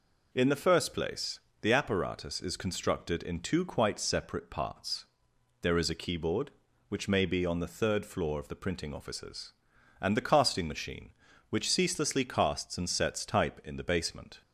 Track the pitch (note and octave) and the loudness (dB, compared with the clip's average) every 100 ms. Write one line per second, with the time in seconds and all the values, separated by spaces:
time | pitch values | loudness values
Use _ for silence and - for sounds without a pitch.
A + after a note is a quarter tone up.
0 | _ _ _ B2+ B2+ C#3+ F#3 E3+ - - | _ _ _ 2 4 4 6 4 4 -2
1 | - - - - _ _ G#2 B2+ C#3+ G2 | -4 -4 -8 -8 _ _ 2 4 2 -2
2 | B1+ A1+ D2 - F2+ - F#2 - - D#2 | -2 -6 -10 -8 -6 -4 -4 -2 0 0
3 | - E2+ - E2+ - D#3+ F3+ - G#2+ - | -2 -4 -2 -6 0 0 0 0 0 0
4 | - E2+ - F#2+ - - A1+ - - - | -2 -2 -2 -8 -8 -6 -6 -6 -10 -10
5 | - _ _ _ _ _ F2+ E2+ D#2+ E2 | -10 _ _ _ _ _ 2 2 2 -2
6 | - E2+ D#2+ F#2+ C#3+ _ _ _ _ G2+ | -4 -2 0 0 -4 _ _ _ _ -6
7 | - G2 F#2 F#2 F2 E2+ E2 - A2 G#2 | 2 4 4 2 2 0 -2 0 2 2
8 | - - D#2 D2 C#2+ - G2 F2 D2+ C#2 | -2 -4 -2 -2 -6 -8 -6 -6 -6 -8
9 | - - - - - _ _ _ _ _ | -10 -10 -10 -12 -14 _ _ _ _ _
10 | F#2+ A2+ - D3+ B2+ - D#2+ C#2+ - - | 0 2 4 4 4 0 -4 -6 -8 -10
11 | - _ _ - _ G#2+ - - F3+ - | -16 _ _ -20 _ -2 0 2 2 0
12 | D3 C#3 B2 - E2 D2+ - - F2+ - | 0 0 0 2 2 2 -6 -6 -4 0
13 | D#2 - - G#2 D#2+ - - C#2 C#2 E2+ | 0 -2 0 0 0 -2 -12 -8 0 0
14 | - - - - _ | 0 -10 -18 -20 _